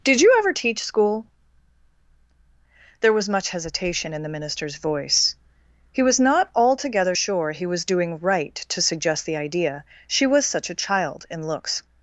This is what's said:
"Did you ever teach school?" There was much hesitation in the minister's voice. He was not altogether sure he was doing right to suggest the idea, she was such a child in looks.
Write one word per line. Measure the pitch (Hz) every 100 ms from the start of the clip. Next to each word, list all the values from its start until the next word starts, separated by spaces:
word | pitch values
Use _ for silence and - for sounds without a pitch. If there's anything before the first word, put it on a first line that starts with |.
"Did | - 254
you | 392 494
ever | 403
teach | - 233 220
school?" | - - 208 220 226 _ _ _ _ _ _ _ _ _ _ _ _ _ _ _ - _
There | 220
was | 214 202
much | 196 -
hesitation | 180 165 - 180 170 160
in | 156
the | 156
minister's | 151 151 - 151 147
voice. | 160 147 139 - - - _ _ _ _ _
He | -
was | 254 254
not | 254 311 381
altogether | 240 240 262 285 214 185
sure | 180 - 190 156
he | 151 180
was | 175
doing | 170 180 175 160
right | 175 190 143 - -
to | -
suggest | - 165 160 156
the | -
idea, | 156 147 170 160 143 - - -
she | -
was | 269 285
such | 262 165 -
a |
child | 175 - 196 156 - -
in | 165
looks. | 156 151 - - _ _